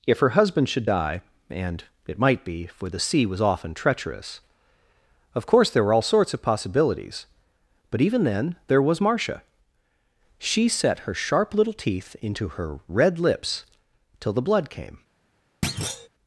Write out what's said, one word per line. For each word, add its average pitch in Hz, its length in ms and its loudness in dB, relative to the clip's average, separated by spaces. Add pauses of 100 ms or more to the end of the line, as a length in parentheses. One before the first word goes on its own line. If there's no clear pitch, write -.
If 123 120 4
her 139 100 4
husband 175 380 4
should 117 200 -2
die, 87 380 0 (280)
and 90 320 -6 (240)
it 92 120 -10
might 127 260 2
be, 85 220 -8
for - 220 -10
the 90 120 -8
sea 131 260 2
was 92 140 -4
often 90 340 0
treacherous, - 640 -4 (960)
of 120 120 -4
course 226 240 6
there 110 140 2
were 104 80 4
all 113 100 4
sorts 214 300 2
of - 100 -8
possibilities, 107 840 -2 (640)
but 117 100 -2
even 208 240 2
then 120 320 0 (120)
there 135 140 4
was 165 180 0
Marcia! 220 420 -2 (960)
She 233 300 0
set - 320 0
her 98 140 -6
sharp - 380 -2
little 214 200 2
teeth - 480 -4
into 104 280 -4
her 78 380 -8
red 160 320 2
lips - 460 -2 (560)
till 107 120 -2
the 123 100 0
blood 190 280 0
came. - 280 -14 (1300)